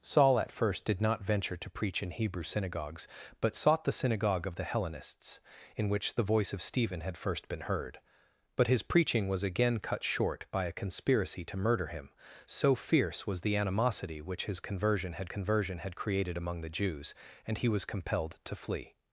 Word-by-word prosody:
Saul 135 -4 +6
at - - -3
first 105 -5 -1
did 105 -4 0
not 110 -1 +1
venture 95 -3 0
to - - -8
preach 100 -4 -2
in 100 - -5
Hebrew 95 -3 -3
synagogues, 85 -4 -1 0.3
but 115 -1 0
sought 155 +1 +5
the 140 - +1
synagogue 105 -9 +2
of 90 - -6
the - - -4
Hellenists, - - -3 0.4
in 105 -2 -1
which 105 0 0
the 120 - +2
voice 105 -1 +3
of 100 - -4
Stephen 95 -5 +3
had 85 +1 -6
first - - -3
been - - -6
heard. - - -4 0.6
But 125 -2 +4
his 130 -2 +4
preaching 120 - +3
was 95 0 0
again 115 +5 +2
cut - - -4
short - - 0
by 95 -1 -1
a 85 - -5
conspiracy 100 -1 +2
to 95 - -7
murder 115 +5 +1
him, 80 -5 -10 0.4
so 135 -1 +5
fierce 130 -1 +1
was 95 -4 -2
the 105 +1 +1
animosity 105 -5 +1
which 90 +3 -4
his 95 -3 +1
conversion 100 -2 -1
had 95 -2 -7
conversion 100 -1 -1
had 95 -1 -8
created 95 -4 -2
among 85 -1 -5
the 80 - -7
Jews, 80 -4 -2 0.3
and 110 -1 -3
he 120 - +1
was 105 -4 +3
compelled 85 -4 -4
to - - -1
flee. - - -7
100 Hz, 195 wpm, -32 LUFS, 90-110 Hz, 0.6 s, Saul